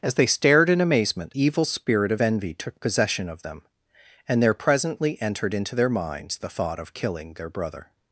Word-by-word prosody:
As 125 - -2
they 140 - +5
stared 150 +7 +6
in 180 0 +4
amazement, 110 - +1
evil 145 +4 +1
spirit 110 -8 0
of 110 +2 0
envy 110 -7 0
took - - -11
possession 90 -3 0
of 80 +2 -14
them, - - -12 0.7
and 120 -1 +2
there 110 -2 +4
presently 150 0 0
entered 105 0 -3
into 100 +4 -4
their 125 +1 +2
minds 80 -9 -5
the - - -9
thought - - -5
of - - -13
killing 80 -1 -7
their 80 0 -11
brother. - - -9
115 Hz, 190 wpm, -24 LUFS, 95-145 Hz, 0.7 s, stared